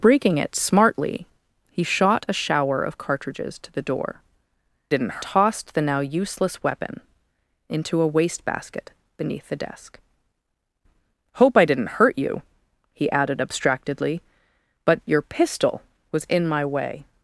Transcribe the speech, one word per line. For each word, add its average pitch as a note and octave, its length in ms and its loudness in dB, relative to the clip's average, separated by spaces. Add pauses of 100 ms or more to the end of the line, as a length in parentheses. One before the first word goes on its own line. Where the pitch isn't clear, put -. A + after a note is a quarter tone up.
Breaking G#3+ 380 4
it - 160 -4
smartly, - 720 2 (420)
he - 140 -4
shot - 440 0
a G3+ 60 -4
shower C#3 500 -2
of - 140 -6
cartridges - 600 -8
to - 120 -20
the C#3+ 120 -8
door, - 400 -6 (640)
didn't B2+ 320 -2
tossed - 540 0
the D#3+ 80 0
now C#3+ 200 0
useless F3 640 -4
weapon - 380 -6 (720)
into D#3+ 320 -2
a D#3+ 40 2
wastebasket - 840 -2 (240)
beneath C#3+ 320 -8
the D3 80 -4
desk. - 420 -12 (1300)
"Hope C4 240 6
I F#3 80 10
didn't C3+ 320 -2
hurt A3 220 4
you," - 240 -4 (500)
he - 180 -2
added C#3 300 0
abstractedly C#3+ 800 -2 (640)
"but D#3+ 220 4
your D3+ 160 2
pistol - 580 0 (300)
was D#3 140 -2
in F3 220 0
my D3 200 -2
way!" C#3 400 -6 (180)